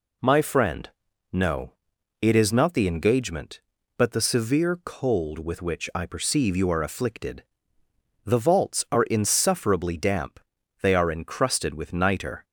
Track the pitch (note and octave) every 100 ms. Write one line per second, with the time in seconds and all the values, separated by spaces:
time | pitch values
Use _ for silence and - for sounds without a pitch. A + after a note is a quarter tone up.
0 | _ _ A#2+ D3 D3 C#3+ G#2 C2+ - _
1 | _ _ _ F#2 F2+ C#2 C2 _ _ _
2 | _ _ A2 A2 G#2 A#2 E3 D3+ F#2+ E2
3 | G#2 C3 A#2 D#2+ - - _ _ _ -
4 | A#2+ A#2 - B2 A2+ C#3+ E3+ F3 - -
5 | C3 G#2 D#2 D#2 D#2+ E2+ F2 D#2+ - F2+
6 | E2 F2 - D3+ A#2 F2+ F2+ E2 D2+ -
7 | A#2+ - C2 B1+ _ _ _ _ _ _
8 | _ _ - A#2 C3 F#3+ - - - A#2
9 | - G#2+ G#2 - - F#3 G#2+ F#2 F2 E2+
10 | G2 G2 C2 _ _ _ _ _ G2 F#2
11 | E2+ D#2+ D#2+ - B2+ - D#2 D2 D#2 F2
12 | F#2 F#2+ D2+ - _